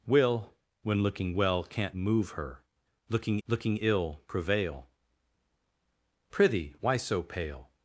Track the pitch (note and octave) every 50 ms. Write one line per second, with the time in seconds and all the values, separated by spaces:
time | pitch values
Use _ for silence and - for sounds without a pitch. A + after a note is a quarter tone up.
0 | _ A#2 B2+ C#3+ C3+ B2 A#2+ A2+ G#2+ - _ _ _ _ _ _ _ G#2+ G#2+ G2+
1 | G2+ G2+ G2 - F#2+ F#2 E2+ F#2+ G2+ F#2+ F#2 F2+ F2 - - A#2 G2+ F#2 F2+ F#2
2 | F#2+ G#2 A2+ A2 G2+ F2 - - D2 C2 C2 - _ _ _ _ _ _ _ _
3 | _ _ G#2+ A2+ - A2+ G#2+ G#2 - - A#2 A2+ - A2+ G#2 G#2+ G#2+ A2 G#2+ F#2+
4 | F2 D#2+ D2+ - _ - - F#2+ E2 F#2 G2+ G#2 G2 E2 C#2+ C2 - _ _ _
5 | _ _ _ _ _ _ _ _ _ _ _ _ _ _ _ _ _ _ _ _
6 | _ _ _ _ _ _ - - G3+ F3 A#2 F2+ D#2 D2 - - - A#2+ C3 A#2+
7 | - - G#2+ F2+ E2+ - - F#2 E2 D2+ C#2+ C2+ - _ _ _